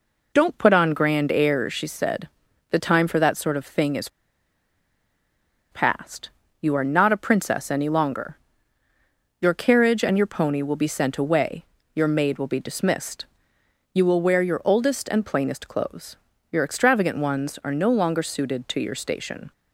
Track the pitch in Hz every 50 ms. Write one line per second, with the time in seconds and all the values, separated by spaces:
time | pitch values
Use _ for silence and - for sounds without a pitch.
0 | _ _ _ _ _ _ _ 285 311 359 - _ - 214 196 180 170 160 151 -
1 | 151 151 151 147 147 143 - - 147 147 143 135 117 - - - - 156 - -
2 | - - - - - - _ _ _ _ _ _ _ _ - 170 - - 170 165
3 | 170 165 - 160 156 147 - - - 160 147 143 135 - - - 151 143 143 117
4 | - - _ _ _ _ _ _ _ _ _ _ _ _ _ _ _ _ _ _
5 | _ _ _ _ _ _ _ _ _ _ _ _ _ _ _ - - 127 - -
6 | - - - - - - _ _ _ _ _ _ - 151 143 139 135 135 147 175
7 | 196 214 214 202 - - 226 196 - - - - - - 143 139 147 151 156 160
8 | 156 139 131 - - - - _ _ _ _ _ _ _ _ _ _ _ _ _
9 | _ _ _ _ _ _ _ _ - 175 170 - - - 240 240 233 233 233 214
10 | - - 196 196 208 208 - - 165 147 143 143 143 143 147 151 147 151 - -
11 | 147 131 - - 143 147 165 156 - - - 170 - _ _ _ _ _ _ 156
12 | 156 151 151 151 147 143 139 - 139 135 135 131 - - - - - 190 - -
13 | - - - - - _ _ _ _ _ _ _ _ _ _ _ _ _ _ 185
14 | 180 180 175 175 170 185 185 185 180 180 165 - - - 196 240 233 277 262 -
15 | - - - 214 208 - - 139 139 131 135 - - _ - - - - - -
16 | - - - _ _ _ _ _ _ _ - 165 139 - - - - 254 262 214
17 | 185 151 - 143 147 143 139 135 139 147 - - - 143 143 147 180 233 254 220
18 | 180 165 165 160 156 - - - 139 123 135 127 127 - - 135 127 113 - -
19 | - - - - - - - - - 147 _ _ _ _